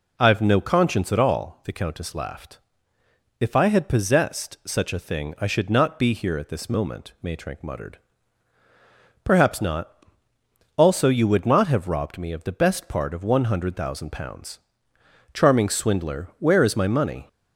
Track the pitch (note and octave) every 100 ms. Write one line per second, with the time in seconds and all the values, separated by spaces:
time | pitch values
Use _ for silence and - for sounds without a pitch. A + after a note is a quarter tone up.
0 | _ _ A#2 G#2 G#2+ G2+ - F3 F3 G#2
1 | F#2 G#2 C3 C2+ E2 - - - F2 -
2 | F2 D#2+ G#1 G1+ - - _ _ _ _
3 | _ _ _ _ A#2 C3 F#3+ G#3 D3+ A#2+
4 | G2 C#3+ - - - - - - F#2+ F2+
5 | - D#2+ D2 D#2 G2 - F#2+ A#2 D3+ -
6 | A#2+ A2 F#2+ D2+ D2 D#2+ - G#2+ F2+ A1+
7 | - _ F2+ D#2+ - C#2 D#2 B1 G#1 -
8 | _ _ _ _ _ _ _ _ _ _
9 | _ _ - F#3 C#3 - G2+ D#2 - _
10 | _ _ _ _ _ _ _ - E3+ F3+
11 | C3+ B2+ A2 G2+ A2+ D3+ G3+ A#2+ F2+ D#2
12 | D2 - E2+ E2 G2 F2+ F3 F#3 _ F2
13 | D2 E2+ G2+ C3 A#2 F#2 F2+ F2+ C#2 C#2+
14 | D2+ - C2 G1+ - - _ _ _ _
15 | _ _ _ - D3+ B2+ G2+ - A2+ G2
16 | E2 C#2 F#2 _ D#3+ F#3+ A2+ A2 F#2+ B2
17 | A#2 C2 - _ _